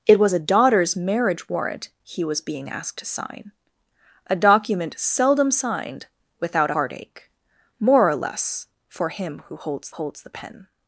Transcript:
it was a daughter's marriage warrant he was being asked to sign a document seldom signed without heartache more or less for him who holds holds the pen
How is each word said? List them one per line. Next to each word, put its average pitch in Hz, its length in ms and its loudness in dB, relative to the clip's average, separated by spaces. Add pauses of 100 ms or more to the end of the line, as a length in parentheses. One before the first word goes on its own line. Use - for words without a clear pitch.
it 214 120 8
was 202 140 4
a 175 60 0
daughter's 196 560 2
marriage 190 540 -2
warrant - 400 -6 (140)
he - 200 -8
was 156 180 -4
being 139 280 -10
asked - 280 -10
to - 80 -16
sign - 460 -10 (760)
a - 100 0
document 202 640 2
seldom 277 540 2
signed - 560 -6 (320)
without 160 360 0
heartache - 540 -6 (500)
more 240 260 6
or 151 100 2
less - 500 -6 (240)
for 170 180 -4
him 160 380 -8
who 151 100 -12
holds - 360 -8
holds - 340 -8
the - 80 -20
pen - 360 -16 (200)